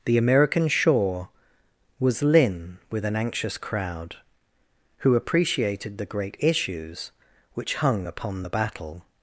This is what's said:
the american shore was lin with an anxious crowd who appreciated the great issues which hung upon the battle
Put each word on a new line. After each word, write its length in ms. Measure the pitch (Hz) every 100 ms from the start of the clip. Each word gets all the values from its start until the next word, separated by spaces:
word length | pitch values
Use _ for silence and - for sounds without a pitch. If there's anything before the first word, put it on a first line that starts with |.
the 120 | - 117
american 500 | 120 135 147 170 160
shore 600 | - 165 131 95 90 92 _ _ _ _ _ _ _
was 240 | 127 117
lin 560 | 147 160 120 87 85 90 _
with 140 | 110
an 120 | 104 107
anxious 420 | 117 - 107 -
crowd 580 | - 107 92 82 82 - _ _ _ _ _ _ _ _
who 180 | 135 120
appreciated 840 | - 170 175 - 107 101 107 104
the 80 | 101
great 300 | 104 98 -
issues 720 | 156 160 - 87 80 85 - _ _ _ _
which 220 | - - -
hung 320 | 147 107 87
upon 380 | - 107 95
the 80 | 90
battle 560 | 107 107 - 78 85 _ _